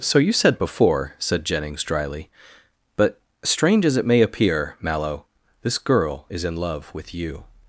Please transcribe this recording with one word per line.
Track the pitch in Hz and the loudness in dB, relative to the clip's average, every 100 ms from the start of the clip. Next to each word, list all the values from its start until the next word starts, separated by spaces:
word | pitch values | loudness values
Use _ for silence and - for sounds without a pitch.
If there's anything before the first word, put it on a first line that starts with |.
"So | - 135 | 2 2
you | 165 | 2
said | - 170 113 | 2 0 0
before," | 85 - 107 73 71 - | -4 2 2 2 -4 -8
said | - 87 | -4 -4
Jennings | 78 80 76 73 | -2 -4 -4 -8
dryly. | - 78 71 73 - _ - - _ _ _ | -4 -4 -4 -8 -12 _ -20 -20 _ _ _
"But | - 107 - _ _ | 0 0 0 _ _
strange | - - 160 220 | -6 0 4 4
as | 170 127 | 4 2
it | |
may | 117 120 | 2 4
appear, | 110 - 104 78 73 - | 4 4 2 2 -4 -6
Mallow, | 82 78 76 76 _ _ _ _ | -4 -2 -4 -6 _ _ _ _
this | 123 - | -6 -4
girl | - 123 78 71 _ | 0 2 2 -6 _
is | 85 | -6
in | 85 82 | -4 -4
love | 85 76 - | -4 -6 -8
with | 80 - | -12 -10
you." | 87 82 - - - | -8 -8 -8 -16 -20